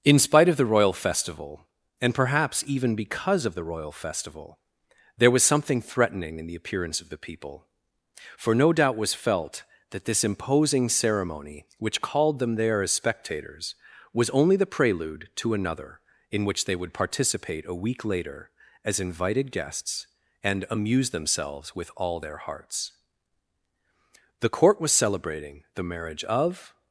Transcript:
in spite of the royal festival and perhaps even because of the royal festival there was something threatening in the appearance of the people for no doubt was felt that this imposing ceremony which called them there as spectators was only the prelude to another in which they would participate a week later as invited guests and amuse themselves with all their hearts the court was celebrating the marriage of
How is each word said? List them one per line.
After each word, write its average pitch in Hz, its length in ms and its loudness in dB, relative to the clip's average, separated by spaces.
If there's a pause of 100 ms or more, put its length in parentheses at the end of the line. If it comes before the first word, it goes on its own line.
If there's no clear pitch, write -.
in 147 140 8
spite 156 320 8
of 160 80 2
the 135 80 4
royal 104 280 6
festival 76 680 -4 (400)
and 123 140 2
perhaps 139 500 2
even 131 300 0
because 131 500 -2
of 98 80 -2
the 85 100 -6
royal 80 280 -6
festival - 680 -10 (640)
there 120 100 10
was 123 140 6
something 147 360 4
threatening 90 600 0
in 82 80 -8
the 85 80 -8
appearance 85 460 -4
of 82 80 -20
the - 100 -12
people 71 480 -14 (680)
for 113 180 2
no 151 180 6
doubt 143 220 4
was 107 180 -2
felt 87 520 -2 (260)
that 98 140 -10
this - 180 0
imposing 131 680 0
ceremony 82 760 -2 (140)
which 110 220 -4
called 151 380 0
them 117 160 -2
there 110 260 0
as 92 120 0
spectators 76 840 -6 (380)
was 117 180 2
only 156 240 4
the 190 120 0
prelude 82 680 -2
to 117 180 -2
another 82 460 -4 (320)
in 104 140 -2
which 101 200 -2
they 95 120 -2
would 87 160 -8
participate 92 760 -4
a 90 80 -6
week 107 300 -6
later 85 460 -6 (340)
as 101 160 -2
invited 95 500 -2
guests - 560 -8 (380)
and 98 260 0
amuse 117 400 0
themselves 73 640 -6
with 87 220 -8
all 87 240 -4
their 76 180 -10
hearts - 560 -10 (1500)
the 117 100 2
court 196 280 6
was 160 140 0
celebrating 76 720 -2 (100)
the 95 80 -6
marriage 85 420 -8
of 147 500 -2 (160)